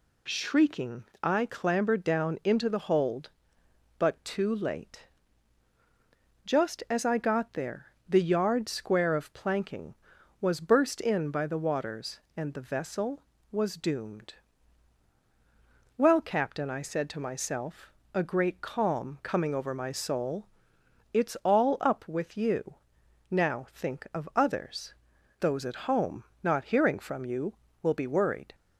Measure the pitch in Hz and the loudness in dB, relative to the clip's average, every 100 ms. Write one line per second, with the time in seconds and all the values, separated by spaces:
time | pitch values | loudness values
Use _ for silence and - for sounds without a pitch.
0 | _ _ - - - 285 302 - 123 120 | _ _ -8 -6 0 4 4 2 -8 -8
1 | - _ 165 196 240 - 180 180 208 226 | -14 _ 0 0 -2 -2 0 2 2 0
2 | 170 160 160 165 196 226 226 208 - 156 | 2 0 0 -2 2 2 2 -2 2 2
3 | 135 120 - _ _ _ _ _ _ _ | 2 -2 -12 _ _ _ _ _ _ _
4 | 165 - - - 202 220 160 78 - - | 0 0 -10 -4 -2 -2 -4 -6 -10 -20
5 | - _ _ _ _ _ _ _ _ _ | -20 _ _ _ _ _ _ _ _ _
6 | _ _ _ _ - 277 339 - - 233 | _ _ _ _ 2 4 4 -2 -4 -2
7 | 240 233 226 220 226 - 127 117 - _ | 0 0 2 0 -2 -6 -6 -8 -18 _
8 | - 190 170 175 196 240 214 - - 185 | 2 4 4 2 4 0 -2 -8 0 2
9 | 175 151 - - 190 196 196 101 80 - | 4 0 -2 -8 -2 -2 -2 -10 -12 -18
10 | _ - _ _ 185 160 165 247 277 - | _ -20 _ _ -2 0 4 6 6 -2
11 | 233 202 151 147 151 160 160 143 113 110 | -2 0 0 -2 -4 -2 0 -2 -4 -8
12 | - - _ - 151 143 131 135 165 - | -10 -14 _ -6 -6 -6 -4 -4 -4 -4
13 | 220 285 _ _ _ 208 214 175 175 135 | -4 -6 _ _ _ -2 -2 -2 -4 -4
14 | 107 107 - - _ _ _ _ _ _ | -6 -14 -18 -20 _ _ _ _ _ _
15 | _ _ _ _ _ _ _ _ _ - | _ _ _ _ _ _ _ _ _ 4
16 | 302 330 - 165 135 - 139 131 143 160 | 6 6 2 -2 -2 -4 -4 -6 -4 -4
17 | 147 156 135 131 - 127 131 - - _ | -2 -6 -6 -6 -4 -4 -6 -10 -20 _
18 | _ 196 175 185 180 - - - 208 135 | _ -4 0 2 0 -2 -8 0 2 0
19 | 127 143 - 175 156 139 135 131 127 - | -4 -10 -2 0 0 -2 -4 -4 -4 -6
20 | - 131 123 175 - _ _ _ _ _ | -2 -2 -2 -6 -8 _ _ _ _ _
21 | _ 220 240 - 185 208 254 277 269 208 | _ 0 0 -2 4 6 4 2 0 0
22 | - 165 170 208 226 180 - - _ _ | -4 -6 -4 -2 0 0 -4 -18 _ _
23 | _ _ _ 185 165 123 131 - 151 131 | _ _ _ 0 2 0 -10 -8 -6 -6
24 | - 165 151 - 269 110 - - - - | -8 -8 -2 2 2 0 -6 -12 -14 -20
25 | _ _ _ _ 170 139 131 - - 262 | _ _ _ _ 0 0 -4 -6 0 0
26 | 113 120 - _ 180 147 - 240 294 95 | 0 -4 -14 _ 0 0 2 2 4 0
27 | - 139 123 123 165 - _ _ 165 151 | -8 -8 -4 -4 -4 -8 _ _ 0 0
28 | 131 156 190 95 - - _ | 0 2 2 0 -8 -20 _